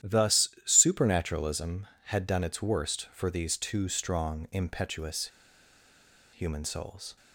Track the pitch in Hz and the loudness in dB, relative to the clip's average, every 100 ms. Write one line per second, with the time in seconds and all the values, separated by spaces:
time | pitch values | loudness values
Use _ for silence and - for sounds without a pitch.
0 | 101 110 107 - - - - - 160 - | 2 4 4 4 2 -4 4 6 6 6
1 | 123 90 - 78 76 76 82 90 101 _ | 4 4 2 -2 -2 -4 -4 -6 -10 _
2 | - 104 92 92 85 - 104 98 73 - | -4 -2 0 0 0 -4 -2 0 -2 -6
3 | - - 92 87 82 - - 104 95 - | -8 -4 -2 -2 -2 -4 -2 -2 0 -2
4 | - 87 80 78 - 95 87 - 95 - | -2 -2 0 -4 -4 -4 -4 -4 -6 -6
5 | 78 - - _ - _ - _ - _ | -6 -6 -8 _ -20 _ -20 _ -20 _
6 | _ _ _ - 87 76 76 - - 98 | _ _ _ -6 -4 -4 -6 -8 -10 -12
7 | - - _ | -16 -16 _